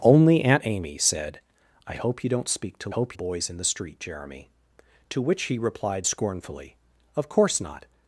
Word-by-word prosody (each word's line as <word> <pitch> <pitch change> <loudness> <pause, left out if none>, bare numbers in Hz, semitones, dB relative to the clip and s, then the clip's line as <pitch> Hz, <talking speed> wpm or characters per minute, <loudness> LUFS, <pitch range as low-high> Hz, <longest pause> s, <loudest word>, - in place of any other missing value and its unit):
Only 160 +6 +8
Aunt 135 +2 +5
Amy 90 -10 -5
said: - - +1 0.4
"I - - -10
hope 120 +2 -4
you 125 - -1
don't 125 -1 -2
speak 105 -5 -3
to - - -9
hope 120 +5 -4
boys 90 -1 -4
in 85 - -13
the 90 - -11
street, - - -2
Jeremy." 70 -2 -12 0.6
To 130 - -2
which 180 +8 0
he 130 - -2
replied 100 -4 -2
scornfully: 95 -3 -4 0.4
"Of 150 0 -2
course 210 -2 +4
not." - - -12
110 Hz, 180 wpm, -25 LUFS, 90-130 Hz, 0.6 s, Only